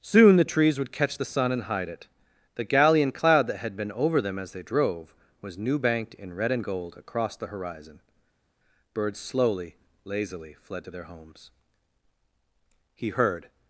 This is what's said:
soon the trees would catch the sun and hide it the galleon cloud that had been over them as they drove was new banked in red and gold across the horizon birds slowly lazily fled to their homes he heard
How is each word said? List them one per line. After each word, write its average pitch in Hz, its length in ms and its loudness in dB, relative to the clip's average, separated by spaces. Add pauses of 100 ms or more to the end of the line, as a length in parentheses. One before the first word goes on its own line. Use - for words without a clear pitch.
soon 208 340 8
the 175 80 6
trees 156 360 2
would 135 120 -6
catch - 280 -2
the - 80 -6
sun 127 260 -2
and 123 120 -4
hide 95 260 -4
it - 180 -14 (480)
the 120 80 -6
galleon 143 480 4
cloud 156 360 4
that 107 100 -4
had 104 180 -8
been 104 160 -4
over 143 300 0
them 98 180 -4
as 92 140 -10
they 92 100 -10
drove 98 500 -2 (280)
was 92 160 -12
new 120 200 -2
banked 117 360 -2
in 92 200 -14
red 110 200 -2
and 120 100 -4
gold 90 340 -6
across - 400 -6
the - 120 -10
horizon 82 520 -12 (920)
birds 107 260 -4
slowly 101 600 -2 (260)
lazily 92 560 -6
fled 90 240 -10
to 90 80 -16
their 87 140 -12
homes 80 480 -20 (1400)
he 110 140 -4
heard 95 400 -2 (200)